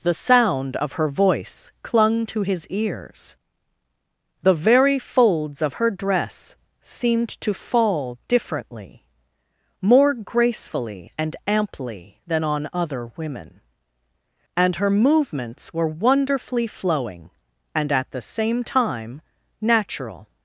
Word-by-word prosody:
The 175 Hz, 0 st, +2 dB
sound 190 Hz, -, +3 dB
of 145 Hz, -1 st, -3 dB
her 155 Hz, -2 st, 0 dB
voice 190 Hz, +7 st, 0 dB
clung 225 Hz, 0 st, +3 dB
to 215 Hz, -1 st, -2 dB
his 185 Hz, -5 st, -2 dB
ears, 215 Hz, +3 st, -5 dB, 1.1 s
the 190 Hz, 0 st, +6 dB
very 250 Hz, -, +5 dB
folds 170 Hz, -, +2 dB
of 150 Hz, -3 st, -1 dB
her 230 Hz, 0 st, +1 dB
dress 195 Hz, -2 st, -3 dB, 0.2 s
seemed 235 Hz, -1 st, 0 dB
to 210 Hz, -, 0 dB
fall 185 Hz, -, 0 dB
differently 140 Hz, -, -3 dB, 0.8 s
more 265 Hz, +8 st, +6 dB
gracefully 215 Hz, -, -2 dB
and 155 Hz, 0 st, -3 dB
amply 125 Hz, -, -3 dB
than 160 Hz, -2 st, -1 dB
on 150 Hz, -1 st, -2 dB
other 150 Hz, -9 st, -4 dB
women 145 Hz, -, -9 dB, 0.9 s
and 180 Hz, 0 st, +3 dB
her 200 Hz, +4 st, +1 dB
movements 200 Hz, -, +1 dB
were 165 Hz, 0 st, 0 dB
wonderfully 250 Hz, -, +1 dB
flowing 120 Hz, -, -4 dB, 0.4 s
and 150 Hz, -2 st, -1 dB
at 130 Hz, -2 st, 0 dB
the 130 Hz, -, -6 dB
same 230 Hz, -, -1 dB
time 145 Hz, -, -1 dB, 0.4 s
natural. 195 Hz, -, 0 dB
180 Hz, 115 wpm, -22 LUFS, 145-230 Hz, 1.1 s, the